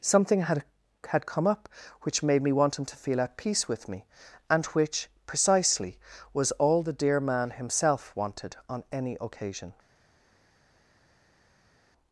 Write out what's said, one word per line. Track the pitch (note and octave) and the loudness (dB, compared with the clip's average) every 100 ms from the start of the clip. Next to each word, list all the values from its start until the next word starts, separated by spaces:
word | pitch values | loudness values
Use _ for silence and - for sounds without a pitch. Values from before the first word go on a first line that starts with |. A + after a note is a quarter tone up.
Something | - G3+ G3 G3+ | 6 4 6 2
had | E3 D3+ - _ _ _ - | 2 0 -2 _ _ _ -2
had | D3+ - | -2 0
come | - | 0
up | F3+ G#3 - - - - | 0 0 -6 -20 -20 -8
which | D3+ - | -4 -2
made | D3+ C#3+ | 2 2
me | C#3 | 4
want | C#3 C#3+ - | 4 2 0
him | |
to | C3+ | -8
feel | - - B2+ | -8 -2 0
at | B2 | -2
peace | - G#3+ G#3 - | -4 -2 -2 -2
with | A2+ - | -6 -6
me, | F#2+ - - - - _ | -12 -12 -20 -20 -20 _
and | D#3+ D#3 | 0 2
which, | D#3+ D#3 - - _ - | 0 0 -2 -10 _ -8
precisely, | - - F#3+ F3 - F#3 - - - - | 0 4 4 2 0 -4 -10 -20 -20 -8
was | C#3+ C3+ | -2 -2
all | - D3 E3+ | 2 4 4
the | E3 | 0
dear | C#3+ C#3+ C#3+ | 0 2 2
man | C3+ B2+ B2 | 2 0 -2
himself | - A#2+ - D#3+ C#3 - | -4 -4 2 2 2 -4
wanted | - G2+ - F#2 - - | -6 -6 -6 -12 -14 -10
on | B2+ - | -10 -6
any | C3+ B2+ A#2+ | -6 -6 -6
occasion. | A2+ - G#2 F#2+ F2+ - _ _ _ _ _ _ _ _ _ _ _ _ _ _ _ _ _ _ _ _ _ _ _ | -8 -8 -10 -8 -14 -16 _ _ _ _ _ _ _ _ _ _ _ _ _ _ _ _ _ _ _ _ _ _ _